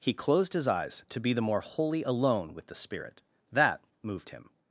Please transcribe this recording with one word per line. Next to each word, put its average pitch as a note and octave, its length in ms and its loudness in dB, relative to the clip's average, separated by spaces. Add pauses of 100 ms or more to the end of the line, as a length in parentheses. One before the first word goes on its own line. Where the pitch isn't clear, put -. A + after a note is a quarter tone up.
He B2 120 0
closed F3+ 400 2
his D3+ 140 0
eyes, F2 420 -2
to - 100 -6
be A#2+ 120 2
the A#2 100 2
more G#2+ 200 2
wholly D#3+ 400 -2
alone B2 540 0
with D#2+ 100 -12
the - 100 -14
Spirit, - 460 -10 (300)
that B2 300 2 (200)
moved G2+ 280 -6
him. - 200 -16 (200)